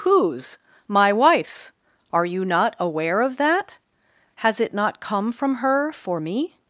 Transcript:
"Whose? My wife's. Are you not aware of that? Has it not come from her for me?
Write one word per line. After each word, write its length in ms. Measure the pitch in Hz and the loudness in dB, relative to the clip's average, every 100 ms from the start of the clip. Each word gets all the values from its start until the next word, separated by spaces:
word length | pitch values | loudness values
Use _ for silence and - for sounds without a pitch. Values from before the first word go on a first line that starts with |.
"Whose? 540 | 370 381 190 127 - - _ _ - | 4 4 2 -2 -12 -18 _ _ -2
My 260 | 202 202 | 2 4
wife's. 580 | 208 294 311 - - - _ _ _ _ | 4 4 4 0 -12 -16 _ _ _ _
Are 140 | 170 | -2
you 180 | 175 185 | 0 -2
not 320 | 190 175 220 - | 0 0 0 -2
aware 420 | 175 156 165 196 | -4 -2 0 0
of 160 | 262 254 | -2 0
that? 420 | 294 349 - - _ _ _ _ _ - | 0 0 -4 -18 _ _ _ _ _ -2
Has 240 | 226 214 | -2 0
it 120 | 226 | -2
not 280 | 208 208 - | 0 -2 -4
come 320 | - 208 214 | -4 -2 -2
from 240 | 233 277 254 | -2 -4 0
her 340 | 262 269 302 | 0 0 -2
for 300 | - - 170 | -6 -6 -4
me? 400 | 156 214 349 _ | -2 -4 -6 _